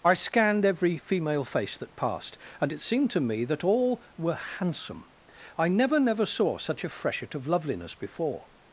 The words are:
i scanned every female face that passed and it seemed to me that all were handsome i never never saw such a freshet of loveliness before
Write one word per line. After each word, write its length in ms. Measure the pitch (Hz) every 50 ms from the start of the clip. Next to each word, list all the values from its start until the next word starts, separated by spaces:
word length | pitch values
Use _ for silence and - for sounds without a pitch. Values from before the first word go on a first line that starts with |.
| -
i 120 | 175 185
scanned 500 | - - - - 233 220 208 208 208 196
every 320 | 196 185 - 185 175 170
female 480 | 156 - - 196 180 160 151 151 147 135
face 340 | - - 131 107 - -
that 200 | - 123 - -
passed 400 | - 139 117 95 - - - - - - - - -
and 100 | 147 139
it 80 | 151 147
seemed 320 | - - 220 262 285 -
to 100 | - 180
me 220 | 139 113 110 110 120
that 220 | 123 156 147 -
all 360 | 185 208 254 247 254 247 - - - -
were 200 | - 165 170 156
handsome 760 | - - - - - 190 180 160 - - - 87 78 - - - - - - - - - - -
i 100 | - 165
never 320 | 175 185 208 254 262 302 302
never 260 | 269 240 220 214 214
saw 320 | - - - 208 156 104
such 260 | 85 - - 156 - -
a 60 | 160
freshet 460 | - - - 139 - - 123 - -
of 120 | - 123
loveliness 480 | 143 170 175 156 147 113 87 85 85 -
before 540 | - 101 98 - - 165 151 - 78 - - - - - -